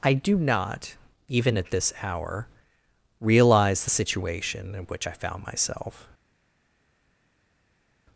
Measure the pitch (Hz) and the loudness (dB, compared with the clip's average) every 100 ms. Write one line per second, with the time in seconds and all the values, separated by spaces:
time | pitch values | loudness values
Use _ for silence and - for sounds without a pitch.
0 | 139 135 190 202 147 107 95 - - - | 2 2 2 2 2 0 -2 -8 -12 -20
1 | - _ _ 123 123 110 87 92 - - | -20 _ _ 0 2 0 -2 -2 -2 -4
2 | 98 87 82 92 - _ _ _ _ _ | -8 -6 -6 -8 -10 _ _ _ _ _
3 | _ _ 110 113 123 107 101 95 - - | _ _ 4 6 8 8 6 0 -2 -4
4 | 104 - 90 85 - 104 95 98 90 87 | -2 -4 -4 -6 -8 -10 -10 -12 -10 -8
5 | - - 87 87 - - - - - - | -8 -8 -10 -8 -10 -4 -4 -6 -12 -14
6 | - _ _ _ _ _ _ _ _ _ | -20 _ _ _ _ _ _ _ _ _
7 | _ _ _ _ _ _ _ _ _ _ | _ _ _ _ _ _ _ _ _ _
8 | _ | _